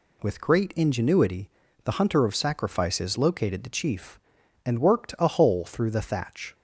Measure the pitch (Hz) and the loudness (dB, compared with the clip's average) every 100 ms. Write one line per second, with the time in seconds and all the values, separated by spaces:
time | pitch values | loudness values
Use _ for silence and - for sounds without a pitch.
0 | _ _ 104 - - 170 190 - 156 120 | _ _ -6 -4 2 2 2 0 0 2
1 | 117 185 110 92 101 _ _ _ - - | 4 4 4 0 -12 _ _ _ -6 0
2 | 202 151 113 - 147 151 107 - 87 - | 2 2 2 0 -4 -4 -4 -2 -2 -2
3 | 90 113 147 180 104 92 - - 165 95 | -4 0 0 0 -4 -4 -6 -4 -4 -4
4 | - - _ _ _ _ - 117 160 233 | -10 -20 _ _ _ _ -4 2 2 2
5 | - - 170 - 139 90 85 - 113 110 | -2 -2 0 4 4 4 -4 -4 -2 -2
6 | - 98 - - - _ | -2 -6 -6 -14 -16 _